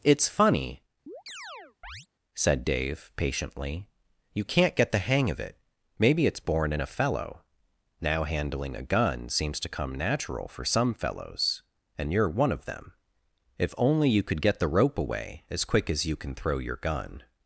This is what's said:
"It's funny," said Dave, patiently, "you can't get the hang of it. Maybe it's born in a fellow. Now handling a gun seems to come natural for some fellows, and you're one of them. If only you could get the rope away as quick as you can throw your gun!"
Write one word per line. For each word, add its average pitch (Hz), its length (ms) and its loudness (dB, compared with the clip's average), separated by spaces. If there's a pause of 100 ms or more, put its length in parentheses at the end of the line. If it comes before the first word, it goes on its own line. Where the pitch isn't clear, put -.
"It's 143 240 6
funny," 123 540 2 (1500)
said 65 280 0
Dave, 65 520 -4
patiently, 71 720 -4 (460)
"you 104 100 -2
can't - 320 2
get - 160 4
the 107 80 2
hang 131 300 2
of 65 100 -4
it. 50 180 -10 (400)
Maybe 143 280 4
it's - 220 0
born 78 240 2
in 76 80 0
a 67 80 -2
fellow. - 540 -4 (640)
Now 80 220 0
handling 69 520 -4
a 62 60 -10
gun 65 480 0
seems 73 300 -2
to - 80 -8
come 67 260 -4
natural 71 520 -4
for - 160 -12
some 117 300 0
fellows, 50 680 -6 (340)
and 76 160 -2
you're 101 160 2
one 110 240 0
of - 140 -6
them. - 260 -12 (640)
If - 220 0
only 147 320 4
you 104 120 4
could 78 200 -2
get 104 160 2
the 87 80 2
rope 101 320 4
away 57 500 -4
as - 160 -4
quick - 240 2
as 80 160 -2
you 78 120 -2
can 69 180 -8
throw 71 240 -2
your 60 180 -6
gun!" 65 460 -6 (220)